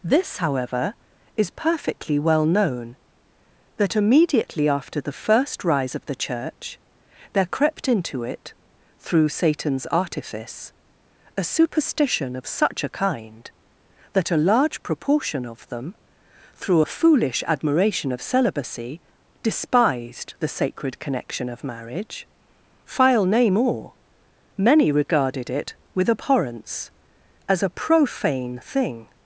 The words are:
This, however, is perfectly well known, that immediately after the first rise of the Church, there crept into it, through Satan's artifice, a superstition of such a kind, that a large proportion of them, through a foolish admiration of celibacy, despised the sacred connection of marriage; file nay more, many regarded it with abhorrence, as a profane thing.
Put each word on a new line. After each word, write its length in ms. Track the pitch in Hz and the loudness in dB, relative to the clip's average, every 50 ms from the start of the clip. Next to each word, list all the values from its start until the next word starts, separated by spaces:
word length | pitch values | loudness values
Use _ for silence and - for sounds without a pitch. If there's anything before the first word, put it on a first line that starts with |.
| - | 2
This, 360 | 170 233 349 370 - - | 4 2 2 2 0 -6
however, 580 | - 185 151 139 131 123 - - 123 135 190 240 _ _ _ _ _ _ _ _ | -4 -2 0 0 0 -2 -2 -2 -2 -2 -2 -4 _ _ _ _ _ _ _ _
is 160 | - 208 - | -2 -2 -2
perfectly 680 | _ - - 320 339 311 - - - _ - - 147 147 | _ -4 -2 -2 -2 0 -2 -6 -6 _ -4 -2 -2 0
well 260 | 147 160 160 156 156 | 2 2 2 4 4
known, 520 | 156 175 208 202 151 127 123 117 117 123 _ _ _ _ _ _ _ _ _ _ _ _ _ _ _ _ | 4 4 2 2 0 -2 -4 -8 -10 -14 _ _ _ _ _ _ _ _ _ _ _ _ _ _ _ _
that 180 | - 208 180 - | -2 -2 0 2
immediately 720 | 214 202 208 247 302 339 - - 233 - - - 156 147 147 | 2 4 6 6 6 6 6 2 0 0 -2 -2 0 2 2
after 320 | 143 143 - - - 151 | 2 0 -4 -4 -6 -4
the 120 | - 139 - | -4 -4 -8
first 520 | - - - 214 240 277 - - - - | -6 0 2 2 2 2 -2 -6 -4 0
rise 300 | 175 147 135 131 131 - | 0 0 0 0 -2 -6
of 100 | - _ | -8 _
the 100 | - 135 | -6 -6
Church, 640 | - - - 127 117 123 156 _ _ - - - _ _ _ _ _ _ _ _ - - - - | -6 -4 -6 -4 -4 -4 -6 _ _ -14 -14 -14 _ _ _ _ _ _ _ _ -20 -20 -4 -2
there 120 | 202 185 | -2 0
crept 440 | 180 - - 285 302 _ - - 269 | 0 0 0 0 0 _ -2 0 0
into 340 | 240 196 175 - - 127 117 | 2 2 0 -2 -4 -4 -4
it, 300 | 120 - - _ - - _ _ _ _ _ _ _ _ | -4 -6 -8 _ -20 -20 _ _ _ _ _ _ _ _
through 320 | _ - - 180 160 156 147 | _ -6 0 2 4 4 2
Satan's 580 | - - 185 160 151 - - 151 135 131 - | 0 0 0 0 0 0 -2 -2 -2 -2 -2
artifice, 840 | - - 170 185 180 - - - - - 107 117 - - - - - _ _ _ _ _ _ _ _ _ _ _ - _ | -2 -2 -2 -2 -2 -6 -10 -10 -8 -10 -10 -10 -12 -16 -16 -18 -20 _ _ _ _ _ _ _ _ _ _ _ -8 _
a 60 | - 175 | -6 -6
superstition 920 | - - - 330 - - 311 - - - - 294 254 - - 147 127 123 | -2 2 2 2 2 2 -2 -2 -2 0 0 0 0 0 -4 -4 -4 -4
of 120 | 127 - | -8 -8
such 360 | - - - 233 - - - - | -8 -2 0 0 0 0 -4 -6
a 60 | 131 | -6
kind, 600 | - - 190 196 147 117 110 110 110 113 120 - _ _ _ _ _ _ _ _ _ _ - _ _ | -4 -2 -2 -2 -2 -4 -8 -14 -18 -18 -20 -20 _ _ _ _ _ _ _ _ _ _ -20 _ _
that 180 | 190 175 - | -2 0 2
a 60 | 180 | 0
large 460 | 156 151 180 214 247 285 311 - - _ | 2 4 4 4 4 2 0 -2 -6 _
proportion 640 | - 165 - - - 294 302 - - - 135 123 | -6 -6 -4 0 2 2 2 0 -2 -4 -4 -6
of 220 | 120 117 - - _ | -6 -10 -14 -10 _
them, 260 | 127 117 123 165 208 _ _ _ _ _ _ _ _ - - - _ | -8 -6 -6 -8 -10 _ _ _ _ _ _ _ _ -20 -20 -20 _
through 280 | - - - 180 160 | -10 0 2 4 4
a 60 | 151 | 4
foolish 580 | - - - - 330 311 247 165 131 117 - - | 2 0 2 4 6 6 6 4 0 -2 -4 -2
admiration 640 | - 160 - - 147 143 165 196 220 - - - 135 | -2 -2 -2 0 0 2 4 2 2 0 -2 -4 -4
of 100 | 127 123 | -4 -4
celibacy, 800 | - - - 254 262 202 - 147 127 - - - 117 123 147 175 _ _ _ _ _ _ _ _ - | -4 0 0 2 2 2 0 -2 -6 -6 -10 -10 -8 -10 -10 -12 _ _ _ _ _ _ _ _ -4
despised 920 | - 165 - - _ - 247 240 175 131 123 120 117 120 - - - - _ | -4 -4 -4 -4 _ 4 4 4 4 0 -2 -8 -10 -12 -14 -16 -16 -8 _
the 80 | 160 | -6
sacred 520 | 151 - - 151 131 - - - 135 - _ | -6 -2 -2 -4 -4 -4 -6 -8 -8 -6 _
connection 500 | - 143 135 127 - - - - 123 123 | -6 -4 -4 -4 -4 -8 -8 -6 -6 -6
of 140 | 120 - - | -6 -8 -8
marriage; 640 | 135 117 117 113 117 123 170 220 _ - - - _ _ _ _ _ _ _ _ _ _ _ _ | -8 -8 -8 -10 -8 -8 -8 -8 _ -12 -16 -16 _ _ _ _ _ _ _ _ _ _ _ _
file 400 | - - - 262 262 254 226 190 | -10 0 4 4 4 6 4 4
nay 240 | 185 208 240 247 208 | 4 4 4 4 4
more, 440 | 185 208 254 247 147 110 - - _ _ _ _ _ _ _ _ _ _ _ _ _ | 4 2 2 0 -2 -4 -8 -12 _ _ _ _ _ _ _ _ _ _ _ _ _
many 340 | - 190 226 294 311 262 156 | 0 2 4 6 6 6 6
regarded 580 | 139 147 147 - 170 147 135 131 131 135 123 - | 4 2 2 4 2 2 2 2 -2 -4 -6 -4
it 260 | 127 139 - - - _ _ _ _ | -4 -6 -6 -8 -14 _ _ _ _
with 160 | 185 185 208 | 0 2 2
abhorrence, 840 | 226 - - - 277 226 151 123 120 - - - - - - - _ _ _ _ _ _ _ _ _ _ _ | 0 -2 2 2 2 2 2 -2 -6 -10 -12 -12 -12 -12 -12 -14 _ _ _ _ _ _ _ _ _ _ _
as 140 | - 196 180 | -2 0 0
a 80 | 202 190 | 0 -4
profane 880 | _ - - - 320 330 294 - - - - 175 135 131 127 123 123 123 | _ -8 0 2 4 4 4 2 0 -2 -2 -2 0 -2 -4 -6 -8 -10
thing. 500 | - - - 269 254 165 120 113 110 _ _ _ _ | -12 -4 -2 -2 -2 -2 -4 -8 -14 _ _ _ _